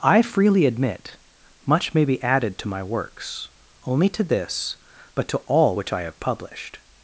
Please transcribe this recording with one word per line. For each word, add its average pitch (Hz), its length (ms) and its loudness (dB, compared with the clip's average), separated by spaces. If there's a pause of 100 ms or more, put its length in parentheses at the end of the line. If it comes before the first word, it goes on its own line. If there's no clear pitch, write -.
I 180 180 6
freely 196 440 4
admit, 120 520 -2 (480)
much 151 280 0
may 156 120 4
be 135 180 0
added 123 360 0
to - 80 -8
my 95 140 -6
works; - 680 -8 (360)
only 143 240 2
to 202 140 -2
this, 110 540 -2 (380)
but 131 140 -2
to - 80 -2 (100)
all 135 280 2
which 98 200 -4
I 90 100 -2
have 82 160 -10
published. - 640 -8 (220)